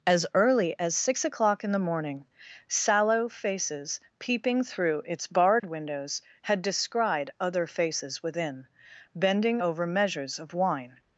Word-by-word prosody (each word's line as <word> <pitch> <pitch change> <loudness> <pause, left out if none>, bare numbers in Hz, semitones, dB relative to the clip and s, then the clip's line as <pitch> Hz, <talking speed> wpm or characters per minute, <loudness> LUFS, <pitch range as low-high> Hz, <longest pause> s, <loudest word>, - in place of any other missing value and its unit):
As 175 -2 +5
early 210 -3 +5
as 170 -2 0
six 260 - +2
o'clock 220 -10 +1
in 205 -2 -2
the 195 -2 +1
morning, 150 -5 -4 0.4
sallow 220 +2 +3
faces 185 -10 -3 0.2
peeping 250 +1 0
through 165 -10 -1
its 170 -2 -5
barred 190 +4 +4
windows 150 -3 -6 0.2
had 205 -4 0
descried 195 -5 0
other 180 -2 -1
faces 155 -4 -3
within, 160 -5 -5 0.5
bending 205 +6 +2
over 175 -2 -1
measures 170 -7 -1
of 160 +1 -15
wine. 155 -9 -2
180 Hz, 135 wpm, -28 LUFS, 155-210 Hz, 0.5 s, As